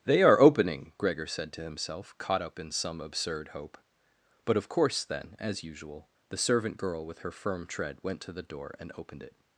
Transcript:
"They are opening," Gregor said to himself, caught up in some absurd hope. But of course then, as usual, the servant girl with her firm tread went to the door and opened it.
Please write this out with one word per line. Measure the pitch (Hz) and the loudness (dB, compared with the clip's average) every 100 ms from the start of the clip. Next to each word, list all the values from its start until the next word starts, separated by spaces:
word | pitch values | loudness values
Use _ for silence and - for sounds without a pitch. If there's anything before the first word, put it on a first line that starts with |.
"They | - 165 | 4 6
are | 180 104 | 8 12
opening," | 143 143 90 69 - - | 10 10 0 0 -8 -2
Gregor | 101 78 78 | -2 -2 -6
said | - 78 | -6 -8
to | - | -8
himself, | 82 76 - 80 - - | -10 -8 -8 -8 -12 -12
caught | - 95 | -2 -2
up | 82 - | -2 -10
in | 80 | -8
some | - 90 82 | -6 -6 -6
absurd | 78 - 87 80 78 | -8 -6 -4 -6 -8
hope. | 73 73 - _ _ _ _ _ _ | -10 -12 -16 _ _ _ _ _ _
But | - 104 | 0 0
of | - | 2
course | - 143 - | 2 2 0
then, | - 71 69 - | -6 -8 -8 -6
as | 110 98 | -6 -6
usual, | 80 73 76 76 - _ _ | -10 -12 -12 -14 -16 _ _
the | 98 | -4
servant | - 120 107 - | 2 2 0 -4
girl | 95 82 | -6 -4
with | 80 82 | -8 -10
her | 90 | -10
firm | - 104 92 82 | -6 -6 -6 -8
tread | - 80 69 | -6 -6 -6
went | 95 87 | -8 -6
to | - | -8
the | 87 | -12
door | 85 73 69 - | -10 -12 -12 -12
and | 82 - | -12 -12
opened | 80 71 | -14 -14
it. | - _ _ | -16 _ _